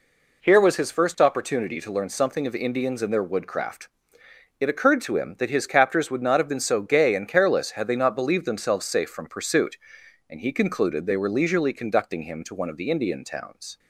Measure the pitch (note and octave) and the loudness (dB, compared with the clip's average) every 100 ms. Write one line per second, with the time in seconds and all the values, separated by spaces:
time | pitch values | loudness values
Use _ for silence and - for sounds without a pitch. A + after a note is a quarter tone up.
0 | _ _ _ _ - G3+ F#3+ - C#3+ - | _ _ _ _ 6 8 8 4 -4 0
1 | E3+ - C#3+ C3 - C3+ G2+ - G#2+ G2+ | 0 4 4 4 -4 -4 -4 -6 -4 -4
2 | F#2+ - C3 D#3 C3+ G#2+ A#2+ B2 B2+ B2 | -4 -2 -2 -2 -6 -4 -4 -2 -4 -4
3 | G#2+ A2 F2+ F#2 E2+ - A1+ - - _ | -2 0 0 -4 -4 -6 -6 -10 -20 _
4 | _ _ - - _ _ C3+ - C4+ D4 | _ _ -20 -20 _ _ -4 4 4 4
5 | - F#2 C2+ G2 B2 C#3 - C#3 C3 E3 | 0 -2 -2 -6 -2 -2 2 4 4 2
6 | C#3+ C3 B2 C#3+ D3 C3+ - A#2 G2+ C#3+ | -2 -2 2 2 0 -4 0 -2 2 4
7 | D3 F#2+ G#2 F3+ F#3+ F#2+ - - A2 B2 | 4 2 2 2 4 2 -2 -6 -2 0
8 | C3 G#2+ C3 F#3 C3 G#2+ - G2+ - G#2 | 0 0 -2 -2 -2 -4 -2 -2 0 -2
9 | D#2+ - D#2 - - D#3+ G#2+ - - - | -2 -8 -12 -10 0 2 2 -4 -20 -20
10 | - _ _ D#2 A2+ C3+ G3 - F#2+ D2+ | -20 _ _ -8 -4 0 -2 2 0 0
11 | F2+ G2 G2+ A2+ E3 F3+ C#3+ - A#2 G#2+ | -2 0 0 0 0 0 -2 -4 0 0
12 | - E2+ D#2+ D#2+ D#2+ F#2+ F2 D#2 G2 D#3+ | 0 -8 -8 -12 -12 -8 -8 -6 -4 -2
13 | G#2+ C#2+ - C#2 - _ - - | -2 -4 -8 -12 -12 _ -18 -18